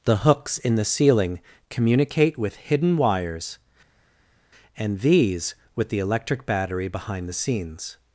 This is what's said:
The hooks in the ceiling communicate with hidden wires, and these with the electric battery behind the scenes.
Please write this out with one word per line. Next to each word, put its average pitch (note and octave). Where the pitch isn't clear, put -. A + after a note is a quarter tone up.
The A2+
hooks -
in A#2
the G#2+
ceiling G#2
communicate C#3
with G#2+
hidden E3
wires, F#2
and G#2
these A#2+
with A2+
the G#2
electric A2+
battery F#2+
behind F#2+
the F2
scenes. F2